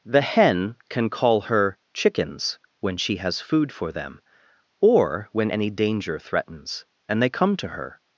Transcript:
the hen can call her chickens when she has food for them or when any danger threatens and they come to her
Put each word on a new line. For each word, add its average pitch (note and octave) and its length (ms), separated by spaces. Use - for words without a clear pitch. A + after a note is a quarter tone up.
the B2+ 160
hen A#2 540
can A#2 220
call A2+ 300
her G2+ 360
chickens - 640
when F#2 180
she F#2+ 200
has F2+ 220
food D3+ 320
for E2+ 200
them C#2+ 280
or G#2+ 520
when A2 200
any G#2+ 220
danger G2+ 500
threatens D#2+ 640
and A2 120
they B2+ 80
come F#3+ 280
to F#2+ 120
her D2 320